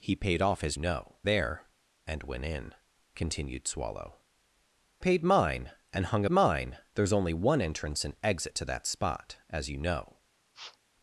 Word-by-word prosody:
"He 95 - 0
paid 95 -3 +1
off 100 -1 +3
his 75 -2 0
know 85 +3 -3
there, 100 -1 +1 0.4
and 80 -2 -6
went 65 -2 -8
in," 75 -5 -6 0.4
continued 75 -6 -4
Swallow. - - -5 0.8
"paid 185 -1 +3
mine 75 - +4 0.2
and 95 0 0
hung 105 -2 +2
mine 75 - +4 0.2
there's 105 0 +3
only 90 -5 +3
one 80 - +4
entrance 75 -1 -1
and 75 - -7
exit - - 0
to - - -1
that - - -4
spot, - - -2
as - - -4
you 70 -2 -7
know. 85 +4 -3
85 Hz, 150 wpm, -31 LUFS, 75-100 Hz, 0.8 s, mine